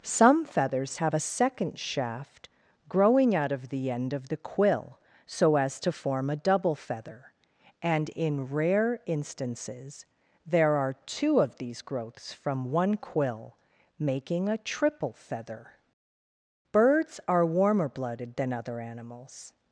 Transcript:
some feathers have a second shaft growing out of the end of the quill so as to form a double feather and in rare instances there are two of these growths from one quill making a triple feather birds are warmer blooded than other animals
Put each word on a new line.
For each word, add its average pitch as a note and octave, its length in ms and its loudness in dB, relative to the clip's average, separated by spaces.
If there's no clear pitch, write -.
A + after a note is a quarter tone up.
some C#4+ 420 6
feathers C3+ 520 -2
have D#3 180 -2
a D#3 80 0
second - 600 -2
shaft - 720 -8
growing A3+ 460 4
out C#3+ 180 0
of C3 180 -6
the C3 200 -2
end B2 240 -2
of C3 140 -8
the D#3 80 -4
quill F3 640 0
so D#3 300 4
as C#3 240 0
to F3 120 -2
form C3+ 380 -4
a D3+ 60 -2
double F#3 400 0
feather A2+ 560 -12
and D#3 280 0
in D3 360 -2
rare F#3 600 0
instances C3+ 1000 -8
there D#3 300 4
are C3+ 200 0
two D4 320 2
of C#3 160 0
these A#2+ 260 -10
growths A#2 500 -8
from C3 400 -4
one F#3 240 2
quill A#2+ 600 -4
making D#3 500 -2
a A3 100 -2
triple B3+ 560 -2
feather A#2 640 -12
birds C#4 560 4
are F3 180 4
warmer F3+ 440 2
blooded A#2+ 460 -6
than B2+ 180 -2
other A#2+ 260 -6
animals A#2 720 -14